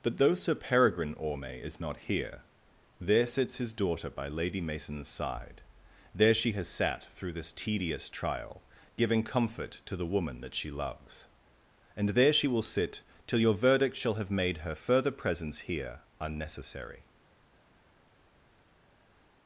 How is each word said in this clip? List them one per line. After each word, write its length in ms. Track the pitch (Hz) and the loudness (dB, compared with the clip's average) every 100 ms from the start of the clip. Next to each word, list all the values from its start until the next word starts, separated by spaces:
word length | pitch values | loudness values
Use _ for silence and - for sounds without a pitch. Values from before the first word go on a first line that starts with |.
But 140 | 127 92 | -2 4
though 160 | 139 | 4
Sir 220 | 180 - | 4 0
Peregrine 580 | 156 - 127 120 85 76 | -2 2 6 6 4 -4
Orme 440 | - 78 71 65 64 | -2 -4 -4 -6 -8
is 200 | 69 - | -10 -6
not 180 | 80 71 | -8 -6
here, 460 | - 95 57 - - _ _ _ _ _ | -2 -2 -2 -10 -20 _ _ _ _ _
there 280 | 87 110 120 | 2 4 4
sits 300 | - 120 - | 2 0 -2
his 140 | 120 | -4
daughter 380 | - 95 80 71 | 0 0 0 -4
by 180 | 69 71 | -6 -6
Lady 300 | 78 87 92 | -2 -2 -2
Mason's 480 | 82 76 - 73 71 | -4 -4 -6 -4 -4
side, 540 | - 73 58 - - - - - - - | -2 -4 -6 -10 -18 -20 -20 -20 -20 -18
there 200 | 95 107 | 4 6
she 200 | 110 120 | 6 2
has 140 | 101 85 | 0 0
sat 360 | - 87 65 | 2 0 -2
through 300 | - - 92 | -12 -10 -6
this 200 | 82 80 | -6 -6
tedious 560 | - - 107 85 73 - | -6 -2 -2 -2 -4 -6
trial, 540 | - 80 65 55 - - - - - | -4 -4 -4 -8 -14 -20 -20 -18 -2
giving 260 | 113 113 | 2 2
comfort 580 | 113 127 113 - 71 - | 2 0 0 -4 -10 -10
to 100 | - | -10
the 100 | 90 | -4
woman 360 | 85 98 82 62 | 0 0 0 -6
that 140 | 65 | -8
she 160 | - 78 | -8 -6
loves, 580 | 71 69 - - - - _ _ _ _ _ _ | -6 -6 -8 -16 -18 -20 _ _ _ _ _ _
and 140 | - 104 | -2 2
there 240 | 101 139 | 6 6
she 140 | 147 143 | 6 2
will 160 | 117 | 2
sit 400 | - - 85 - _ - - | 2 2 -2 -4 _ -14 -2
till 120 | 117 | 4
your 140 | 113 | 4
verdict 420 | 101 127 135 135 | 6 4 6 2
shall 200 | - 123 | 0 -2
have 160 | 107 92 | -2 0
made 280 | 98 92 82 | 2 2 0
her 160 | 80 | -6
further 360 | 78 - 127 131 | -6 2 2 2
presence 500 | 131 101 85 78 73 | -2 -2 -2 -4 -8
here 400 | - 80 64 60 _ _ | -4 -4 -4 -10 _ _
unnecessary. 840 | 78 78 76 - 67 - 58 - - _ _ _ _ _ _ _ _ _ _ _ _ _ _ _ _ _ _ _ _ _ _ _ | -6 -4 -4 -4 -6 -8 -12 -16 -20 _ _ _ _ _ _ _ _ _ _ _ _ _ _ _ _ _ _ _ _ _ _ _